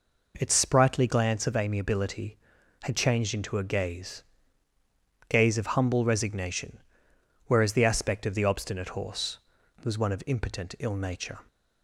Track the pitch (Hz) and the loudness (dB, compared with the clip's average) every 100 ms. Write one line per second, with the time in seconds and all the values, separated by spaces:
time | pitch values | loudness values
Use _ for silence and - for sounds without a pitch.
0 | _ _ _ - 123 - - 135 131 - | _ _ _ -6 0 0 4 6 6 4
1 | 123 117 113 110 - 113 104 104 95 101 | 2 2 2 0 0 0 0 -2 0 0
2 | 98 - 104 - _ _ _ _ - 117 | 0 -4 -10 -12 _ _ _ _ -4 0
3 | 131 117 104 107 98 107 95 101 92 87 | 2 2 0 -4 -2 -4 0 -2 -2 -6
4 | 90 - _ _ _ _ _ _ _ _ | -12 -14 _ _ _ _ _ _ _ _
5 | _ _ _ 120 113 110 101 - 127 123 | _ _ _ 4 4 2 0 0 2 2
6 | 117 110 107 104 90 - - - _ _ | 2 0 -2 -4 -6 -6 -10 -16 _ _
7 | _ _ _ _ _ 117 107 127 113 110 | _ _ _ _ _ 2 4 4 4 2
8 | - 101 110 101 101 98 - 95 92 - | -2 -2 -2 2 2 2 -4 -8 -6 -8
9 | 98 - - - _ _ _ _ 123 107 | -8 -6 -8 -10 _ _ _ _ -6 0
10 | 104 98 - 123 110 - 85 - 117 101 | 0 -2 -2 -2 -2 -6 -10 -6 -4 -2
11 | 95 87 - - - _ _ _ | -4 -6 -8 -12 -16 _ _ _